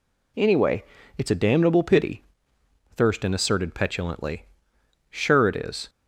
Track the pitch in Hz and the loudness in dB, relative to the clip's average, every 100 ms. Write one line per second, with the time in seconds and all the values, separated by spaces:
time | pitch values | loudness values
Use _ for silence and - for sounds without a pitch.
0 | _ _ _ - 214 170 87 73 - - | _ _ _ -2 2 4 2 0 -8 -20
1 | - - 131 95 104 151 170 170 165 180 | -18 -10 -4 0 2 2 2 2 2 2
2 | - - _ _ _ _ _ _ _ - | 2 -10 _ _ _ _ _ _ _ 0
3 | 117 101 98 92 - 101 90 - 95 - | 0 0 -4 -2 -2 -2 -4 -4 -4 -4
4 | 87 - 73 80 - _ _ _ _ _ | -6 -6 -8 -8 -14 _ _ _ _ _
5 | _ - - 147 104 - - - - _ | _ -8 2 4 2 0 -8 -10 -14 _